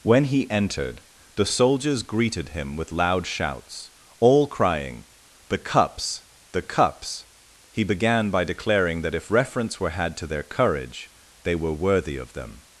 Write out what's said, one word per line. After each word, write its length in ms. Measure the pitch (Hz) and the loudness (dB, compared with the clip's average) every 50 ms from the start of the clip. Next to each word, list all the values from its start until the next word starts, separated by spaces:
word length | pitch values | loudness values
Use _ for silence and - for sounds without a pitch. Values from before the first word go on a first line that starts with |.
| - | 6
When 220 | 104 113 135 147 | 6 6 6 6
he 240 | 131 139 139 120 - | 4 2 0 0 2
entered, 520 | 107 104 104 90 - - 69 64 62 - - - - - - - - | 0 0 0 0 -2 -4 -6 -6 -8 -12 -18 -20 -20 -20 -20 -10 -2
the 100 | - 101 | -2 0
soldiers 560 | - - - 123 127 139 131 135 147 143 117 | 0 4 4 4 4 4 2 0 -2 -2 -2
greeted 480 | 95 - 107 110 120 110 - 90 73 65 | -4 -2 0 0 0 0 0 -4 -8 -6
him 260 | 73 85 71 69 71 | -6 -6 -6 -6 -6
with 160 | 78 80 - | -6 -8 -6
loud 340 | 82 82 87 87 92 92 87 | -2 0 0 2 2 0 -2
shouts, 640 | - - - 87 76 69 58 - - - - - - - - - - - - | -4 -4 -4 -4 -4 -4 -8 -14 -16 -16 -16 -16 -18 -20 -20 -20 -20 -2 4
all 280 | 117 123 135 147 147 | 6 6 6 6 4
crying: 580 | 139 - - 110 90 82 76 69 64 60 57 55 - - - - - - - - - | 2 0 2 2 2 2 0 -4 -6 -10 -12 -16 -20 -20 -20 -20 -20 -20 -20 -6 -4
"The 80 | 98 | -4
cups! 680 | 95 - - - 143 87 - - - - - - - - - - - - - | -4 -4 2 2 2 2 2 -2 -8 -8 -8 -8 -10 -14 -20 -20 -20 -20 -6
The 100 | - 92 | -6 -6
cups!" 640 | 87 - - - 131 78 - - - - - - - - - - - - - - - - | -4 -2 2 2 2 2 2 -6 -12 -12 -12 -12 -14 -20 -20 -20 -20 -20 -20 -20 -20 -10
He 120 | - 110 110 | -4 -4 0
began 480 | 90 104 82 110 113 117 113 107 101 | 0 0 0 2 2 2 2 0 2
by 120 | 92 92 90 | 0 0 0
declaring 580 | 80 87 - - 110 107 101 92 85 82 82 | 0 -4 -4 0 0 2 2 2 2 0 -2
that 140 | 80 82 80 | -4 -2 -4
if 160 | 82 - - | -4 -2 2
reference 480 | 101 117 135 - - 127 117 113 - - | 2 2 2 2 -4 -6 -4 -4 -6 -4
were 120 | 98 82 | -4 -4
had 260 | 80 95 87 85 78 | -2 -2 -4 -4 -4
to 100 | - 87 | -6 -8
their 160 | 76 78 73 73 | -6 -6 -6 -6
courage, 680 | - - - 127 107 80 69 64 62 62 - - - - - - - - - - | -6 0 0 2 2 2 -2 -4 -8 -12 -16 -18 -18 -20 -20 -20 -20 -20 -8 -4
they 120 | 90 87 | -2 -2
were 180 | 82 80 80 78 | 0 -2 -4 -4
worthy 440 | 76 90 95 98 92 78 80 69 | 0 2 2 2 2 0 -2 -8
of 160 | 65 64 60 - | -8 -10 -12 -12
them. 300 | 69 65 57 52 - - _ _ _ | -14 -14 -12 -16 -20 -20 _ _ _